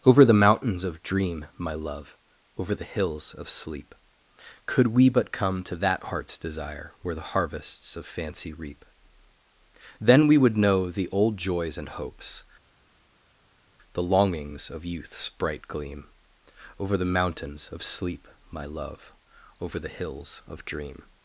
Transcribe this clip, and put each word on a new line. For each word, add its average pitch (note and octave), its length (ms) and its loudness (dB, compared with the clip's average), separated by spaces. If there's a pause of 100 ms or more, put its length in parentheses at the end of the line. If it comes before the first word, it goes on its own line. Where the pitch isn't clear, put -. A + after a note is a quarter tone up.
Over C3 220 10
the A#2+ 80 6
mountains G#2 500 4
of E2+ 200 -6
dream, F2+ 420 -2 (140)
my D#2+ 160 -6
Love, D2 420 -10 (400)
Over F#2+ 160 -4
the - 160 -8
hills E2 480 -4
of D#2+ 100 -10
sleep; - 460 -6 (720)
Could B2 220 2
we B2+ 220 6
but B2 220 0
come F#2+ 340 -2
to - 100 -6
that F#2 300 -2
heart's - 340 -6
desire, D2+ 540 -10 (100)
Where F2 100 -4
the D#2+ 160 -10
harvests - 680 -4
of E2+ 120 -12
fancy E2 440 -8
reap, D#2 320 -14 (1160)
Then B2+ 260 8
we D3+ 120 8
would B2 180 6
know G2 340 4
the F2+ 200 -4
old G#2 260 2
joys F2 420 -4
and D2 120 -10
hopes, - 560 -10 (1500)
The F2+ 100 -4
longings F2 680 0
of D#2+ 120 -10
youth's E2+ 460 -8
bright D#2 380 -6
gleam, D2 380 -10 (720)
Over G2 180 -2
the F2+ 80 0
mountains F2+ 680 -2
of E2 120 -6
sleep, - 440 -4 (240)
my D2+ 140 -10
Love, D2 480 -12 (480)
Over F2+ 180 -6
the D#2 140 -8
hills D2 540 -8
of - 180 -14
dream. D2 380 -10 (220)